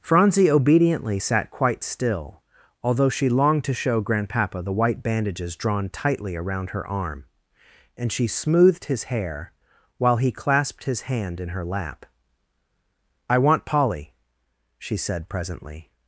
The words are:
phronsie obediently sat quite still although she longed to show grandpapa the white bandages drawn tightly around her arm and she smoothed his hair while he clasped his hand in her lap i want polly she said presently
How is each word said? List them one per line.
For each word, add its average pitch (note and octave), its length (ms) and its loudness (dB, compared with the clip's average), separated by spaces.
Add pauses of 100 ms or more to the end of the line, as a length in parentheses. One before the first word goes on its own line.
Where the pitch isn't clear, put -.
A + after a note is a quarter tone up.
phronsie F#3 480 4
obediently D3 680 4
sat - 340 -2
quite B2 320 -2
still F#2 580 -4 (420)
although B2 260 2
she C3 200 0
longed C#3+ 360 2
to C3+ 80 -2
show A#2 280 0
grandpapa G#2 640 -2
the F#2+ 100 -4
white A2 300 0
bandages G2+ 540 -4
drawn G2+ 320 -2
tightly G#2 480 -4
around F#2+ 340 -4
her - 160 -6
arm E2 380 -6 (720)
and A#2+ 140 -4
she B2 160 -2
smoothed E3+ 580 4
his B2+ 200 -4
hair E2+ 480 -6 (440)
while B2 200 4
he B2+ 140 2
clasped - 540 0
his B2+ 180 -4
hand F#2+ 380 -4
in F2 80 -6
her F2+ 160 -4
lap F2 400 -6 (1200)
i B2+ 100 4
want C#3+ 260 2
polly A2+ 500 -2 (640)
she - 180 -6
said F2 320 -6
presently E2+ 600 -8 (160)